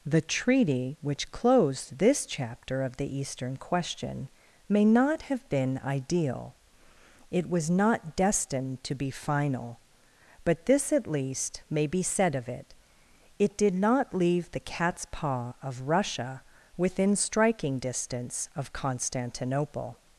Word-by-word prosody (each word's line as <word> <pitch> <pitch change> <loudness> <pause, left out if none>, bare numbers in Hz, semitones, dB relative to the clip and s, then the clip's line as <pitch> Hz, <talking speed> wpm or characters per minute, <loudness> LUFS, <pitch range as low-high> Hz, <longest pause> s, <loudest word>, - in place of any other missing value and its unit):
The 160 +2 +4
Treaty 150 - +2
which 145 0 -4
closed 240 - +3
this 260 +8 +5
chapter 130 - -5
of 130 -1 -4
the 140 -1 -5
Eastern 135 -2 -6
question 70 - -4 0.4
may 210 +1 +5
not 255 +9 +5
have 270 -4 -5
been 130 -1 0
ideal, 135 - -2 0.7
it 180 0 -1
was 170 -2 0
not 185 -3 +2
destined 135 -10 +1
to 145 - -4
be 135 0 -4
final, 135 -6 -3 0.6
but 165 -1 +1
this 270 +2 +4
at 290 -5 +3
least 135 -4 -3
may 150 0 +1
be 180 +5 -1
said 185 -1 +2
of 130 -3 -5
it: 125 - -11 0.6
it 205 0 +2
did 205 -3 +4
not 225 +5 +3
leave 175 -1 +2
the - - -6
cat's 170 0 -2
paw 125 -5 -4
of 130 -1 -9
Russia 130 -7 0 0.3
within 190 +3 +2
striking 210 -8 +2
distance 125 -1 -4
of 140 -3 -7
Constantinople. 130 +2 -4
150 Hz, 135 wpm, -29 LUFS, 130-190 Hz, 0.7 s, this